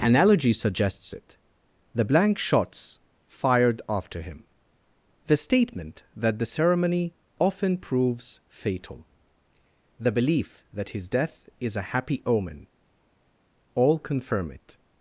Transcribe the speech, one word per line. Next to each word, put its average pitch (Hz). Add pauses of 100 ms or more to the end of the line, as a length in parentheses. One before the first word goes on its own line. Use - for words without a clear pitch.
Analogy 135
suggests -
it; - (560)
the 113
blank 185
shots - (300)
fired 123
after 92
him, 80 (800)
the 151
statement - (100)
that 110
the 117
ceremony 175 (260)
often 190
proves 127
fatal, - (920)
the 117
belief 123 (100)
that 101
his 92
death 135 (120)
is 110
a 98
happy 127
omen, 87 (1080)
all 139
confirm 113
it. - (240)